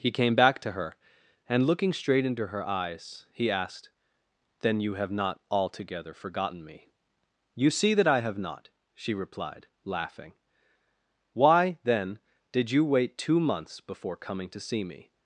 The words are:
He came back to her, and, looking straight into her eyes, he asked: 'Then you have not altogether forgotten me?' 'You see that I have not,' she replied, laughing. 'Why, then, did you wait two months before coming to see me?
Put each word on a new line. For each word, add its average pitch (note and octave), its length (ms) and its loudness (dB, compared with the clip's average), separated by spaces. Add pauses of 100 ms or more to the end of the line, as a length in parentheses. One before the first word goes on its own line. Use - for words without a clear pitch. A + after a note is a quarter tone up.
He B2+ 80 0
came A#2+ 240 2
back B2+ 280 6
to A2+ 100 -6
her, F2+ 240 -6 (520)
and, B2 200 4
looking F3 260 2
straight C3+ 320 2
into A#2 220 -2
her G2 180 -6
eyes, F2+ 680 -6
he A#2 200 -2
asked: F#2 400 -6 (720)
'Then A2 200 2
you G#2 140 -2
have G2 160 -4
not G2+ 280 -2 (120)
altogether F#2 640 -4
forgotten F2+ 500 -6
me?' - 240 -20 (640)
'You C3 160 2
see G#3 240 2
that G3+ 140 4
I C3+ 140 4
have A2 140 -4
not,' F2+ 340 -8 (260)
she - 180 -6
replied, F#2 540 -8 (180)
laughing. E2+ 480 -8 (1000)
'Why, E3 500 4
then, G#2 340 0 (340)
did A#2+ 200 0
you C#3+ 120 4
wait C3 320 2
two D#3+ 240 2
months G2+ 400 -2
before F2+ 360 -8
coming F#2+ 340 -8
to G#2 100 -12
see G#2+ 240 -4
me? E2 280 -12 (140)